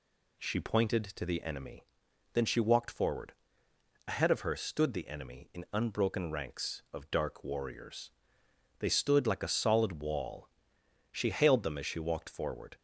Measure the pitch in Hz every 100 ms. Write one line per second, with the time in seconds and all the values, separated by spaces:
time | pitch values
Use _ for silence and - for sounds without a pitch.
0 | _ _ _ _ - 92 - 113 113 117
1 | 101 - 87 87 - 71 65 57 _ _
2 | _ _ _ 120 113 120 107 120 - -
3 | 90 69 53 _ _ _ _ _ _ _
4 | - - 165 156 87 80 - - 156 98
5 | - 73 65 62 - 85 - 107 117 104
6 | 95 104 85 76 67 - - - _ 73
7 | 71 82 76 - 71 69 67 58 - -
8 | - _ _ _ _ _ _ _ 101 -
9 | - 143 120 98 - - 113 113 107 78
10 | 73 76 62 52 - _ _ _ _ _
11 | _ - 117 - 147 127 92 73 69 82
12 | 80 80 - - 73 62 57 -